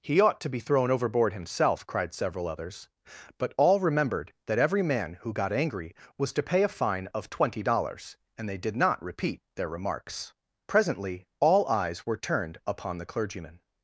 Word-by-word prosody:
"He 150 +6 +3
ought 215 +1 +6
to 155 - -3
be 125 -3 -3
thrown 130 +1 +3
overboard 120 -2 +3
himself," 90 -5 0
cried - - -2
several 90 -1 -4
others; 80 -1 -9 0.5
but - - -3
all 195 +2 +7
remembered 150 - +1
that - - 0
every 200 +1 +4
man 120 - 0
who 115 - -5
got 100 -2 -2
angry 105 - -2 0.2
was 140 0 -1
to 150 - +1
pay 180 +7 +3
a 205 - +3
fine 95 - -2
of - - -7
twenty - - 0
dollars, - - -1 0.2
and 115 - -6
they 100 -1 -5
did 105 +3 -4
not - - +3
repeat - - -4
their - - -3
remarks. - - -6 0.4
Presently 95 -1 +1 0.2
all 185 +7 +7
eyes 85 +1 -1
were 115 - -1
turned 85 -6 -3
upon 90 - -4
the 85 - -8
clergyman. 95 -5 -6
115 Hz, 180 wpm, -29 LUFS, 95-150 Hz, 0.5 s, all